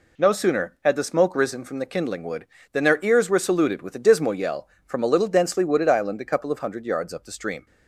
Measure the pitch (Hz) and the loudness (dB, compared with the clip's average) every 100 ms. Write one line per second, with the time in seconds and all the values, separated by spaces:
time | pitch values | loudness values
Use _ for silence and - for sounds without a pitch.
0 | _ - 180 208 196 120 87 _ 151 139 | _ 2 2 4 0 0 -6 _ 0 0
1 | - 160 185 139 135 127 123 135 131 185 | -2 2 2 2 -2 -2 -12 -10 -6 -4
2 | 143 90 85 80 - _ _ 139 151 156 | -4 -6 -6 -8 -10 _ _ 0 2 2
3 | 208 233 180 190 - 180 147 92 92 123 | 4 4 4 0 2 2 2 0 -8 0
4 | 131 190 135 98 90 71 _ _ _ 127 | 2 2 -2 -2 -4 -6 _ _ _ -4
5 | 117 160 214 180 180 - 175 151 160 117 | 0 2 2 0 0 -2 0 2 2 2
6 | 101 107 127 143 147 147 117 110 117 85 | 0 -8 -4 -4 -4 -6 -6 -8 -4 -4
7 | 90 85 - - 107 82 _ _ | -4 -12 -14 -10 -8 -10 _ _